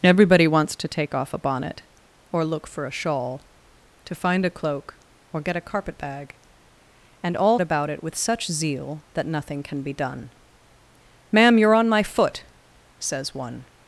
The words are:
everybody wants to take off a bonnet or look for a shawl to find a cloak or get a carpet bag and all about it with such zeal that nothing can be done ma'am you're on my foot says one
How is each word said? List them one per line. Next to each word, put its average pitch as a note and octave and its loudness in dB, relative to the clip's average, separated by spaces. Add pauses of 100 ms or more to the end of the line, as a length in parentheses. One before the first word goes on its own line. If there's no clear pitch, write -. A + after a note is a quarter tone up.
everybody F3+ 8
wants D#3 2
to - -8
take D3 -4
off C3+ -4
a - -8
bonnet C3+ -6 (480)
or E3 0
look D#3 -4
for C#3+ -8
a C3+ -8
shawl C3+ -6 (600)
to F3 -10
find F#3 0
a F3+ 0
cloak D3 -6 (360)
or D#3+ -6
get F3 -4
a E3+ -6
carpet - -8
bag C#3+ -12 (880)
and E3+ -2
all A3 4
about D3+ -2
it - -8
with D#3+ -8
such - -4
zeal D3 -6 (100)
that E3 -4
nothing D3 -6
can C#3+ -8
be C#3 -8
done C3 -8 (1000)
ma'am A3+ 8
you're G#3+ 6
on A3+ 4
my G#3+ 2
foot - 0 (560)
says C3+ -8
one B2 -12 (200)